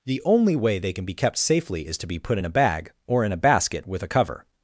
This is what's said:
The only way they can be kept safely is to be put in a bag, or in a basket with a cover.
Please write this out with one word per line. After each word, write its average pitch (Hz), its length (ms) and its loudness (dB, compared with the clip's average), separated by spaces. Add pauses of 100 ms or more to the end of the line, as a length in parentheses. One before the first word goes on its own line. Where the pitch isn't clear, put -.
The 131 200 -4
only 208 300 4
way 110 240 2
they 92 140 -4
can 92 120 -6
be 92 80 -6
kept 120 240 0
safely 95 480 0
is 78 140 -6
to 90 80 -10
be 87 100 -6
put 104 220 -2
in 90 80 -2
a 85 100 -6
bag, 82 380 0 (120)
or 120 200 0
in 101 80 -2
a 85 100 -4
basket 110 420 2
with 92 160 -6
a 92 60 -8
cover. 82 380 0 (180)